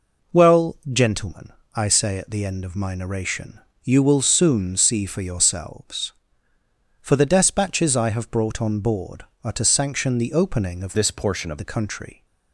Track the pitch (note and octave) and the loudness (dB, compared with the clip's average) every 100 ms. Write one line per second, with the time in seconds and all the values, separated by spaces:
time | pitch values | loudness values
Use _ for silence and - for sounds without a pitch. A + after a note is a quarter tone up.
0 | _ _ _ E3+ E3+ E3+ E3 - C3+ A#2+ | _ _ _ 6 8 6 2 -6 -4 2
1 | A#2+ G2+ F#2+ - - _ _ - G#2 - | 2 2 -6 -12 -20 _ _ -4 0 0
2 | G#2+ F#2+ - G#2+ G2 F#2+ F#2 F2 F#2+ F#2 | 0 -6 -6 -6 -4 -6 -6 -6 -6 -4
3 | F#2 F#2+ F2+ - - - _ _ - C3+ | -6 -6 -6 -6 -10 -20 _ _ 2 4
4 | C#3 C#3+ - - F3 A2+ F#2 F#2 - A2 | 4 4 2 4 4 4 0 0 0 0
5 | G2 - F#2 F2 - F2+ D#2+ - - - | -4 -6 -8 0 0 0 -10 -16 -14 -10
6 | - _ _ _ _ _ _ _ _ _ | -10 _ _ _ _ _ _ _ _ _
7 | - C3+ C#3+ F#3 - - G3 - E3 C3 | 0 2 4 4 4 2 -2 0 0 2
8 | A2+ A2 A2+ A#2 A2 - A2 G#2+ G#2+ G#2 | 0 -2 -2 -2 -2 -2 -2 -2 -2 -4
9 | F2 - - _ A#2 - A#2 - C#3+ B2+ | -6 -14 -20 _ -8 -2 0 0 -2 -2
10 | C3+ B2 A#2 D3+ F#3+ - F#2+ F2 F#2+ G#2+ | -2 0 0 0 0 -2 -4 -6 -4 0
11 | G#2 - G#2+ F#2 E2+ D2+ F#2+ A#2+ G#2 - | 0 -2 -4 -2 -6 -8 -6 -6 -6 -8
12 | - - _ _ _ | -14 -18 _ _ _